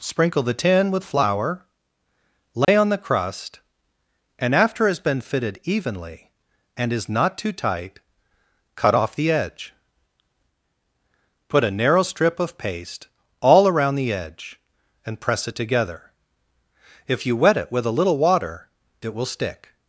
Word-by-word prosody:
Sprinkle 165 -2 0
the 120 -2 -2
tin 185 +6 +3
with 190 -1 -2
flour, 140 - -1 0.9
lay 190 - +4
on 210 0 +5
the 205 -1 +1
crust, 195 - -4 0.8
and 125 +2 +1
after 220 +1 +4
it - - +3
has 180 - -5
been 150 -7 -1
fitted 115 -3 -5
evenly, 115 - -6 0.5
and 120 -1 -2
is 115 -4 -5
not 150 - 0
too 215 - -4
tight, 95 - -5 0.8
cut - - +3
off - - +1
the 155 +2 -1
edge. 155 -3 -3 1.8
Put 145 -4 +3
a 105 - -1
narrow 140 - +3
strip 170 -2 -1
of 175 -1 -4
paste 90 - -9 0.3
all 195 +1 +8
around 140 -6 +2
the 130 -5 -2
edge, 80 -5 -10 0.4
and - - -9
press - - -2
it - - -8
together; - - -3 1.0
if - - -2
you 120 -2 0
wet 205 - +5
it - - -6
with 125 -1 -1
a 115 +2 -2
little 175 -3 +3
water 170 +4 0 0.3
it 110 -1 -8
will 125 +3 -4
stick. - - -8
145 Hz, 150 wpm, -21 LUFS, 115-185 Hz, 1.8 s, all